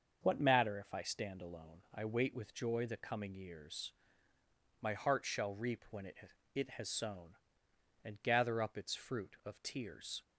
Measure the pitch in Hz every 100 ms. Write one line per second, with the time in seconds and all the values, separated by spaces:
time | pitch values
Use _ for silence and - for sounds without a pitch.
0 | _ _ 185 180 143 127 110 101 98 98
1 | - - 101 95 87 85 80 82 - -
2 | 110 117 131 127 107 - 117 117 120 110
3 | - 110 101 95 92 82 76 - - _
4 | _ _ _ _ _ _ _ _ 110 101
5 | - 131 - - 104 101 120 113 - 104
6 | 95 - 95 - _ 135 131 - 104 -
7 | 110 95 85 - _ _ _ _ _ _
8 | 113 104 120 120 120 113 110 - - -
9 | - 123 95 - 104 - - 139 104 64
10 | - - _